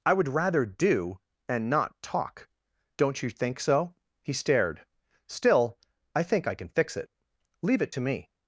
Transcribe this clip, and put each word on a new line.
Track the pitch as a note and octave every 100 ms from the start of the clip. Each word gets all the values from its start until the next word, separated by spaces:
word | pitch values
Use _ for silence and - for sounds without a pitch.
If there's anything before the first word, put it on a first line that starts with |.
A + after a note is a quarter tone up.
I | -
would | F#3+ D3
rather | C#3+ F3+ D#3+
do | A2+ F#2 G3 A#2+ F2 F#2+ _ _ -
and | A#2+ A2+
not | D3 A#2 _
talk. | - F3+ - - - _ _ _ _ -
Don't | C#3 C3+
you | B2
think | - B2 B2+
so?" | - C#3 F3 _ _ _
He | -
stared. | C3+ - C3 F2+ D2+ - _ _ _ _
"Still, | - B3 D3+ A#2+ - _ _ _
I | D3+
think | F3 G#3 -
I |
can | F#2+ F2
fix | - D#3 -
it. | - _ _ _ _ _
Leave | F3 B3+
it | D3+
to | -
me." | B2+ G#2+ - _